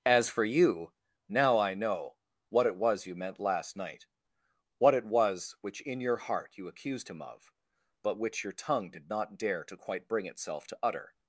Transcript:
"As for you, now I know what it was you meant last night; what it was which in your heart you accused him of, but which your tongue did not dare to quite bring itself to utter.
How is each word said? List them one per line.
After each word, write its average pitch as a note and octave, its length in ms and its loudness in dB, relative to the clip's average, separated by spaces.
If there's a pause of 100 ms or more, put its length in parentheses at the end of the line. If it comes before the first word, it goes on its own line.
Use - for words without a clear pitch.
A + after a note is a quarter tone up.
"As B2 240 8
for - 140 0
you, A2 500 2 (360)
now B2 300 4
I G2 160 2
know F#2+ 420 -4 (320)
what A#2+ 160 4
it G2+ 100 0
was G#2 300 0
you F#2 80 -10
meant F#2 260 -8
last F#2+ 380 -4
night; E2 300 -10 (720)
what C3+ 160 6
it A#2 100 -2
was G#2 560 0
which G2+ 200 -8
in B2+ 200 -8
your B2 160 0
heart F#2+ 400 -6
you F#2 100 -12
accused B2+ 400 -8
him E2 140 -12
of, B1 320 -16 (480)
but G#2 160 -2
which A2 260 -4
your G2 100 -6
tongue A#2 360 -4
did E2 200 -18
not G#2+ 280 -4
dare F#2+ 280 -2
to F2+ 120 -16
quite - 320 -8
bring A2 160 -2
itself E2 440 -10
to - 140 -14
utter. G#2+ 320 -4 (160)